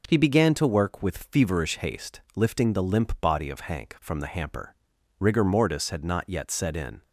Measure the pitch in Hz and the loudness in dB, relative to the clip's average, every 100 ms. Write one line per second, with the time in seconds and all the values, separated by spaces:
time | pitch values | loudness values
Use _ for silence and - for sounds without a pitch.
0 | - 160 147 151 160 151 147 104 101 - | 2 2 4 6 4 4 2 4 2 0
1 | 95 - - 147 107 90 78 - 78 - | -4 -4 -2 2 2 2 0 -4 -6 -8
2 | - - _ - 113 - 117 95 92 107 | -14 -18 _ -2 -2 0 0 0 0 0
3 | 110 - 85 78 71 67 - 78 55 - | 0 0 0 0 -4 -10 -8 -8 -10 -20
4 | - 76 71 90 73 - - _ _ _ | -8 -6 -6 -8 -8 -10 -14 _ _ _
5 | _ _ 98 113 98 101 104 73 - 82 | _ _ 2 4 4 4 2 0 -6 -6
6 | 82 87 - 85 67 - 85 78 65 53 | -4 -4 -4 -8 -6 -4 -4 -4 -8 -12
7 | _ | _